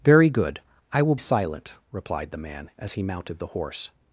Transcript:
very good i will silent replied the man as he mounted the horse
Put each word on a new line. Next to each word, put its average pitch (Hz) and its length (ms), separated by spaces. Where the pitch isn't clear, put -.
very 156 260
good 104 320
i 143 100
will 151 160
silent 95 580
replied 76 400
the 80 60
man 73 400
as 104 160
he 101 100
mounted 90 360
the 85 80
horse - 440